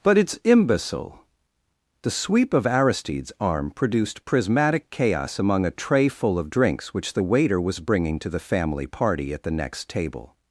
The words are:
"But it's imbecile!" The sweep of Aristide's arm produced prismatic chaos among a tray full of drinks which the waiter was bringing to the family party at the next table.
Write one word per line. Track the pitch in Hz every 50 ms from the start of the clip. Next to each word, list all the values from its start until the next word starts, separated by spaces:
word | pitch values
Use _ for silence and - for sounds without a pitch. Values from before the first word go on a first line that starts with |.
| _
"But | 196 208
it's | 208 196 - - - _
imbecile!" | 220 240 240 202 120 107 87 - - - 65 - - - - _ _ _ _ _ _ _ _ _ _ _ _ _ _ _ _ -
The | 117
sweep | - - - - 202 240 254 - -
of | 143 101
Aristide's | 120 123 131 135 131 104 - - - 76 69 67 - - _
arm | 104 95 80 76 71 73
produced | - - 139 117 104 113 107 - - - _
prismatic | - 143 131 101 95 117 139 151 151 156 165 _ _
chaos | - - 135 113 87 71 71 - -
among | - 95 101 98 95 92
a | 85
tray | - - - - 147 135 139
full | 139 - - - 110 90 87
of | 78 76
drinks | - 123 127 101 69 - - - -
which | 98 - - -
the | 110 95
waiter | 87 110 135 160 139 98 90
was | 87 92 95 -
bringing | 80 117 110 92 85 78 78 76
to | - 92
the | 78 85
family | - - 101 92 82 80 73 71 69
party | 67 - - 127 110 90 71 71 69 73
at | 73 -
the | -
next | 82 78 73 64 - - - -
table. | - - 85 76 - 60 58 - _ _ _ _